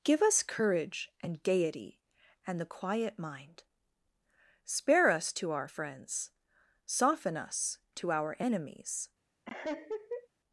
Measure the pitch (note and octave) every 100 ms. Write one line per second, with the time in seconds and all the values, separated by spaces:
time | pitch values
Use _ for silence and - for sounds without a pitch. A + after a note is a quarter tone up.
0 | - D4+ G#4+ - - - A3 F3 D#3 -
1 | - _ F3+ D#3+ - F#3 D#3+ C#3 G2+ _
2 | _ _ _ _ - F3 E3 - F#3 A3
3 | A3+ A3 D#3+ C#3 C#3+ E3+ _ _ _ _
4 | _ _ _ _ _ _ - - - E4
5 | D#4+ D#3+ - - F3 D3 C#3+ - D3+ C3+
6 | - - - _ _ _ _ _ - -
7 | B3+ D#4 F3+ D#3 A2 - - - _ -
8 | F3 D#3 D#3 - B3+ G3+ C#3+ - - -
9 | - _ _ _ - - D#4 D4+ - G#4+
10 | - A#4+ - _ _